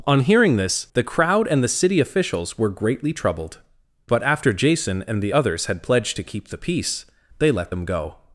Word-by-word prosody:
On 140 -1 +5
hearing 205 - +5
this 95 -3 0
the 125 - -1
crowd 185 - +2
and 145 -5 +2
the - - +2
city 180 +6 +2
officials 140 - -1
were 110 -2 +1
greatly 115 - -2
troubled; 80 - -4 0.5
but 120 -1 +1
after 150 +2 +2
Jason 100 - 0
and 110 -1 -4
the 100 +6 -2
others 145 - +1
had 90 -4 -5
pledged 125 +3 +1
to - - -9
keep - - -10
the - - -11
peace, - - -3 0.4
they 155 0 +5
let 90 - -3
them 90 -1 -7
go. - - -5
125 Hz, 200 wpm, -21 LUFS, 95-155 Hz, 0.5 s, On